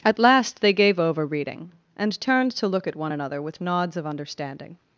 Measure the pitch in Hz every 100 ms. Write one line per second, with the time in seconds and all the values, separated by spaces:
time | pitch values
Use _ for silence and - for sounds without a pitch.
0 | 220 220 233 262 226 - 208 202 202 175
1 | 165 156 151 147 143 - 175 _ _ -
2 | 208 - - 262 254 - 202 185 175 151
3 | 156 147 139 143 151 - 180 180 175 170
4 | 151 147 143 - 139 143 151 175 _